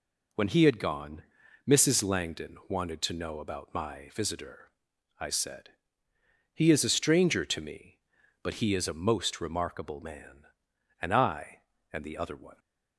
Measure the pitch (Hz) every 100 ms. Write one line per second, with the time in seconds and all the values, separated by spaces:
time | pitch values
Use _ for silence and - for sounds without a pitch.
0 | _ _ _ - 104 165 156 127 87 73
1 | 73 78 - _ - - - 143 - 123
2 | 98 95 82 78 73 71 - 95 87 80
3 | - 87 82 78 73 73 73 87 78 71
4 | 69 - 104 - 67 - - _ _ _
5 | _ _ 76 - - 64 - _ _ _
6 | _ _ _ _ _ - 160 151 113 -
7 | - 165 180 104 76 - 76 73 - _
8 | _ _ _ _ 90 - 107 95 87 78
9 | 95 107 - - 82 85 87 - 80 73
10 | 78 73 67 69 71 _ _ _ _ _
11 | 85 113 120 73 - - _ _ _ 80
12 | 76 76 85 71 67 - _ _ _